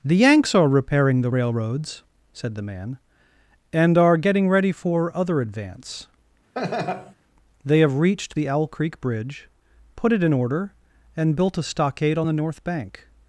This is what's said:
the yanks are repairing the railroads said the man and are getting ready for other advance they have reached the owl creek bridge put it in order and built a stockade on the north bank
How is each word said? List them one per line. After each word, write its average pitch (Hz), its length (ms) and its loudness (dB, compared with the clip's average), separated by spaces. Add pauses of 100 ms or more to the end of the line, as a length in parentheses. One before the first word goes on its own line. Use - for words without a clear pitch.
the 147 120 2
yanks 277 400 4
are 170 120 6
repairing 135 540 2
the 123 80 0
railroads 120 760 -4 (300)
said 110 220 -10
the 104 80 -10
man 101 360 -10 (760)
and 165 240 4
are 170 200 6
getting 196 320 2
ready 190 220 2
for 170 420 -2
other 175 280 -2
advance 107 680 -10 (1600)
they 147 180 2
have 143 160 2
reached 180 420 -2
the 151 120 -2
owl 151 200 -2
creek - 340 -8
bridge 123 480 -8 (460)
put 233 160 0
it 208 100 2
in 160 120 2
order 135 400 -2 (420)
and 160 200 0
built 185 220 0
a 156 60 -4
stockade 156 560 -2
on 160 80 -2
the 160 100 0
north 151 300 -6
bank 147 420 -10 (220)